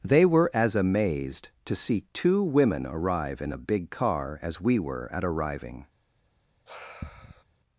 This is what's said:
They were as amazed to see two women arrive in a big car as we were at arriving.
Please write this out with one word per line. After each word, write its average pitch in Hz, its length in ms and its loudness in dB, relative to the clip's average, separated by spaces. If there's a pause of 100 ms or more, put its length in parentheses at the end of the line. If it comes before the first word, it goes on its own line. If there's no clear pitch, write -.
They 147 220 6
were 165 260 4
as 113 240 2
amazed 92 720 0 (160)
to - 100 -2
see 104 360 -2
two 190 300 2
women 127 460 2
arrive 80 520 -2
in 73 120 -4
a 78 80 -6
big 95 320 -2
car 78 500 -2
as 82 200 -6
we 117 180 2
were 65 340 -6
at 87 140 -4
arriving. 71 580 -4 (1900)